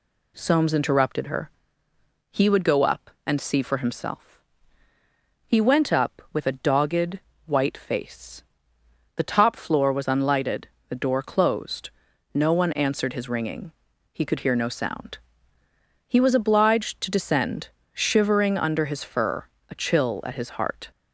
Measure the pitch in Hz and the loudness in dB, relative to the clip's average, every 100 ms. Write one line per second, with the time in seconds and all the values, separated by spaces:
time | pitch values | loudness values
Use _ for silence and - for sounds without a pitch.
0 | _ _ _ - - 165 160 156 147 139 | _ _ _ -10 0 2 2 0 0 2
1 | 131 - 139 139 156 _ _ _ _ _ | 2 -2 -4 -6 -8 _ _ _ _ _
2 | _ _ _ - 202 202 165 143 135 - | _ _ _ 2 4 4 4 4 2 0
3 | - _ - 143 - 139 127 131 123 - | -8 _ -4 -4 0 -2 0 -2 -2 -4
4 | - - _ _ _ _ _ _ _ _ | -8 -8 _ _ _ _ _ _ _ _
5 | _ _ _ _ _ 220 220 294 294 147 | _ _ _ _ _ 2 4 4 4 2
6 | 123 - - 151 147 135 151 139 147 170 | 0 -4 -8 -4 -4 -2 2 2 2 0
7 | 170 190 _ _ - 147 135 - - 110 | -2 -6 _ _ -2 0 0 -4 -4 -4
8 | - - - - _ _ _ _ _ _ | -4 -18 -20 -20 _ _ _ _ _ _
9 | _ - 156 - 220 - - 151 139 135 | _ -6 0 4 4 2 -2 2 2 0
10 | 135 135 135 139 127 107 - _ _ 131 | -2 0 2 0 -2 -6 -8 _ _ -6
11 | 135 131 - - 170 110 - - - _ | -2 -2 -2 2 2 0 -6 -14 -14 _
12 | _ _ _ 147 151 170 175 147 143 139 | _ _ _ 0 2 2 0 0 -2 -2
13 | 131 131 120 120 110 - 165 _ _ _ | -4 -6 -6 -4 -4 -8 -12 _ _ _
14 | _ - 156 151 135 123 120 - 98 - | _ -8 -4 -2 0 0 -2 -4 -6 -8
15 | - - _ _ _ _ _ _ _ _ | -12 -18 _ _ _ _ _ _ _ _
16 | _ 247 262 240 214 214 214 226 - - | _ 2 4 2 2 4 4 2 -2 -6
17 | 202 190 - 143 95 - - _ _ - | -2 -2 0 0 0 -6 -10 _ _ -6
18 | - 214 208 208 202 196 160 156 147 147 | 0 2 4 2 2 0 -2 -2 -2 -4
19 | - - 107 - - _ _ - - 160 | -4 -2 -2 -2 -10 _ _ -8 0 2
20 | 127 101 - - 120 - 104 - - _ | 2 -2 -6 -8 -8 -4 -4 -6 -20 _
21 | _ | _